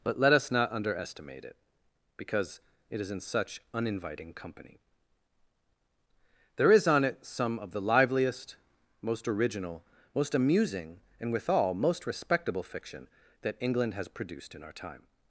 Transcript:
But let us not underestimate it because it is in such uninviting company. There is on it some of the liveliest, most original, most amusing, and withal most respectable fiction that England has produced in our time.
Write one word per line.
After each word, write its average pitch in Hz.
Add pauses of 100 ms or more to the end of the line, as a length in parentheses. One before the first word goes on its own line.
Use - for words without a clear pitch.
But 113
let 139
us -
not 123
underestimate 90
it - (600)
because 101 (300)
it 110
is 98
in 98
such - (120)
uninviting 87
company. 67 (1800)
There 151
is 208
on 143
it 131
some 117
of 92
the 101
liveliest, 127 (440)
most 113
original, 101 (280)
most 143
amusing, 131 (200)
and 117
withal 117
most 143
respectable 110
fiction - (340)
that 107
England 120
has 95
produced -
in 78
our 78
time. 76 (240)